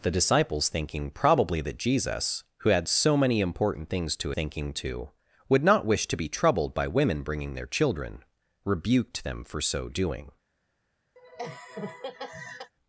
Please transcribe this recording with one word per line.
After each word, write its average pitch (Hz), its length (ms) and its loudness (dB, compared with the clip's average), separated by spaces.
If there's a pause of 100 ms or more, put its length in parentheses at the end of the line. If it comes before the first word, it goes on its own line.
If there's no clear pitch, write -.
The 92 100 0
disciples 87 560 2
thinking 76 440 -4
probably 92 500 4
that 71 160 -6
Jesus, 113 680 -2 (160)
who - 100 4
had 87 180 4
so - 280 4
many 127 240 4
important 90 500 0
things 85 280 -2
to 76 140 -4
thinking 73 480 -4
to, 62 320 -6 (380)
would 135 160 6
not 190 220 4
wish 107 220 2
to - 80 -2
be 85 120 -4
troubled 90 460 2
by 71 140 0
women 90 340 2
bringing 71 320 -4
their 62 120 -8
children, 71 580 -2 (420)
rebuked 101 580 0
them 60 200 -6
for 73 180 -6
so 65 260 -4
doing. 71 440 -4 (2500)